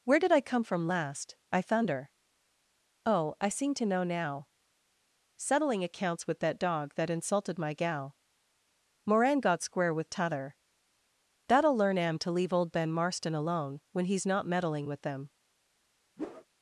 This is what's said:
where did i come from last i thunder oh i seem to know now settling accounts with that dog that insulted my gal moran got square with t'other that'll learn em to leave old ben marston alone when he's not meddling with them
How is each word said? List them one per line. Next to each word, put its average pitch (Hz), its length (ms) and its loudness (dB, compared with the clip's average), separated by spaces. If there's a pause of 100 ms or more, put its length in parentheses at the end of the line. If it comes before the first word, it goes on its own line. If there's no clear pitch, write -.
where 277 160 6
did 359 120 4
i 302 100 6
come 240 220 -2
from 170 240 -2
last 160 480 -4 (160)
i 185 100 2
thunder 180 500 -2 (920)
oh 175 360 0
i 202 80 0
seem 277 260 -2
to 247 100 -2
know 185 180 0
now 165 440 -4 (920)
settling 262 460 0
accounts 175 440 -4
with 165 140 -2
that 160 180 0
dog 156 360 -2
that 165 140 -2
insulted 175 480 -2
my 151 160 -4
gal 147 420 -4 (920)
moran 240 340 4
got 185 240 2
square 175 300 0
with 160 180 -4
t'other 143 440 -4 (920)
that'll 285 280 6
learn 196 220 2
em 165 220 0
to 180 120 -4
leave 180 220 0
old 175 180 2
ben 160 200 0
marston 165 420 -2
alone 151 480 -4 (100)
when 180 140 -2
he's 185 200 -2
not 190 200 0
meddling 170 400 -2
with 143 160 -8
them 139 300 -8 (1300)